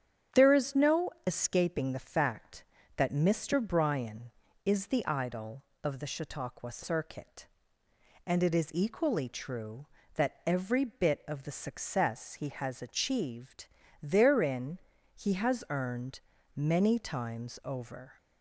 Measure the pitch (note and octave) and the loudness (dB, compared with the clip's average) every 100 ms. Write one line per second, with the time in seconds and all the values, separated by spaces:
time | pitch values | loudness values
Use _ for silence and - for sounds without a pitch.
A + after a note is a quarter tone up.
0 | _ _ _ - C4+ C#4+ A#3+ C#4 D4 E4 | _ _ _ 8 8 8 4 4 4 4
1 | F4+ - - - - F3+ F3 E3+ C3 C3 | 0 -4 -6 -4 0 2 2 0 -2 -4
2 | - E3 C#3 A2 _ - - _ _ - | -2 0 0 -2 _ -20 -20 _ _ -2
3 | C3+ C#3+ E3+ G#3+ - C#4 G#3+ E3+ D3+ C#3 | 0 4 2 2 0 -2 2 2 2 0
4 | A#2 A2 A#2+ _ _ _ - G3+ - B3+ | -4 -8 -14 _ _ _ 0 0 0 -2
5 | - C#3+ B2+ A#2 A2 B2+ _ _ D3 C3+ | 0 -2 -2 -6 -8 -12 _ _ -6 -6
6 | C#3+ - D#3 D#3+ B2 - A#2+ - - D#3+ | -8 -8 -8 -6 -8 -8 -12 -10 -4 -4
7 | - - - - - _ _ _ _ _ | -4 -14 -16 -20 -20 _ _ _ _ _
8 | _ - - F3 F3 E3 D#3 E3+ G#3+ - | _ -14 -2 2 4 2 0 0 -2 0
9 | D#4+ G3 B2+ - - A#2+ A2 A#2 D3 - | 0 0 -4 -8 -6 -6 -6 -12 -16 -20
10 | _ - C#3 - - F3+ F#3+ B3+ C4 _ | _ -2 -2 -2 -2 -2 0 0 -2 _
11 | E3+ C#3+ - D3 D3 - - - - G3 | 0 0 -4 -8 -8 -10 -12 -10 -4 0
12 | D3+ A2 - - D3 - C3+ B2+ B2 - | 0 0 -14 -8 -8 -4 -6 -6 -8 -6
13 | - C4 D3 A#2 C3 - - _ - - | -2 -2 -4 -8 -16 -20 -20 _ -20 -16
14 | D3 F#3+ B3 C#4 D3+ B2+ C3 F3+ - _ | 0 6 6 6 2 0 -6 -10 -16 _
15 | _ - G#3 F#3 A#3 B3 - C#3+ B2+ A#2+ | _ -4 -2 0 0 -2 -2 -4 -2 -4
16 | B2+ - _ _ _ - D3+ E3+ G#3 A#3 | -8 -12 _ _ _ -4 0 4 4 2
17 | - C3+ A#2 A2+ A#2+ - C#3 C3 A#2 - | -2 -6 -4 -6 -10 -10 -8 -8 -8 -14
18 | C3 - _ _ | -16 -20 _ _